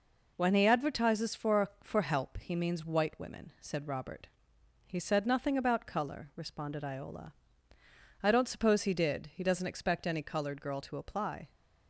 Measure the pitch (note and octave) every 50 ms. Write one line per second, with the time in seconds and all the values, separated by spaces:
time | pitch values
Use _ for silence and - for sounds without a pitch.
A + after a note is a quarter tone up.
0 | _ _ _ _ _ _ _ - F3 F3+ G3+ G3+ G3+ G#3 A#3+ A#3+ C4+ D4+ C#4 -
1 | A#3 A3+ A3 G3+ A3+ A3 - - - A3 G#3+ G#3 G3+ - - _ - - - G#3+
2 | E3 C#3 D#3 C#3 C3 - _ - - - F3 E3+ E3+ E3+ F3 E3 D#3+ E3 D#3+ D#3+
3 | D#3 - - - - - - - - D#3 - _ - - - D3 C#3+ D3+ C#3 C3
4 | - - - - - - _ _ _ _ _ _ _ _ _ _ _ _ - F3+
5 | - - G#3 G3+ G3+ A#3 B3+ B3+ - D4 C#4 C4+ A#3+ B3 A#3 A3+ - - - E3
6 | D3 C#3 - - - C#3+ _ - D#3+ - _ - D3 C#3+ D3 D3 D3 C#3 C3+ C3+
7 | D3 - - - - D#3+ - _ _ _ _ _ _ _ - _ _ - - -
8 | - - - _ - G3+ A3+ B3 B3+ - - - - A3 G#3 G3+ - G3+ F#3 D#3+
9 | E3+ D3 - - D3+ D3+ - - F3 F#3 F#3 F3+ F#3 F3+ - - - F#3+ F3 -
10 | - F3 E3 D#3 D3 - - D#3 D3 C#3+ C#3+ C#3+ - C#3+ C#3 C#3 - - D3+ C#3+
11 | C#3+ - - G3 G#3+ F3 D3 - - - _ _ _ _ _ _ _